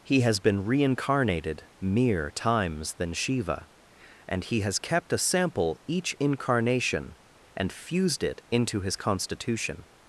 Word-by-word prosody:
He 135 -2 +4
has 115 -4 +4
been 100 -1 +2
reincarnated 125 - +1
mere 95 -6 +1
times 90 -10 0
than 85 -2 -4
Shiva; 120 - -2 0.6
and 90 -1 -3
he 115 +3 -1
has 100 -1 +1
kept 170 +2 -1
a - - +3
sample 175 - +2
each 175 +4 -1
incarnation, 125 -3 +1 0.4
and 95 -2 -2
fused 180 -3 -1
it - - -2
into 115 -3 +1
his 95 -1 -2
constitution. 110 +3 -3
115 Hz, 130 wpm, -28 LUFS, 95-135 Hz, 0.6 s, He